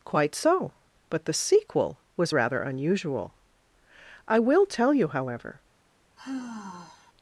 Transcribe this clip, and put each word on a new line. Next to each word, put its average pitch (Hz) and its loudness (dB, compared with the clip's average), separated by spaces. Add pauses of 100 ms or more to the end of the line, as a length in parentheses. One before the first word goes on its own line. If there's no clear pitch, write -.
"Quite 151 0
so, 339 0 (380)
but 165 -4
the 160 -2
sequel - 0 (180)
was 170 0
rather 127 2
unusual. 135 -4 (960)
I 220 2
will 285 4
tell 262 2
you, 214 2
however. 127 -6 (1600)